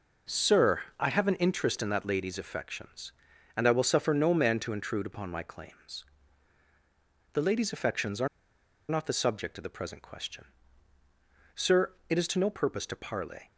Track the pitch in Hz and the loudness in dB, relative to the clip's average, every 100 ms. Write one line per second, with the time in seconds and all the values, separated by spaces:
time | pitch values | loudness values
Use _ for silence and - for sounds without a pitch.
0 | _ _ - - - 202 117 87 - - | _ _ -8 -4 4 6 6 4 -4 -4
1 | 139 196 196 185 180 - 127 - 104 104 | 0 2 2 2 0 2 -2 0 -2 -2
2 | 101 98 92 92 - 78 - - - - | 0 -2 -2 -8 -8 -10 -8 -14 -14 -16
3 | - _ _ - _ - 120 120 127 156 | -16 _ _ -20 _ 2 4 4 4 4
4 | - 147 156 175 120 113 - 104 - 110 | 4 2 4 4 4 2 -2 -6 -4 -4
5 | 98 - 95 82 85 - 78 - - - | -4 -8 -6 -6 -8 -14 -16 -20 -16 -16
6 | - _ _ _ _ _ _ _ _ _ | -16 _ _ _ _ _ _ _ _ _
7 | _ _ _ - 165 226 220 - 123 - | _ _ _ -2 0 0 -2 0 -2 0
8 | 110 104 131 _ _ _ _ _ - 156 | -4 -2 -4 _ _ _ _ _ -4 -4
9 | - - 127 107 - - 90 - 87 80 | -2 0 0 0 -8 -8 -12 -8 -10 -10
10 | - - - - - _ _ - _ _ | -16 -14 -12 -14 -20 _ _ -20 _ _
11 | _ _ _ _ _ - - 185 185 _ | _ _ _ _ _ -6 4 4 4 _
12 | _ 165 170 185 202 202 139 101 - - | _ -2 0 0 0 0 -2 -2 -8 -10
13 | - 104 80 - - | -6 -6 -6 -10 -18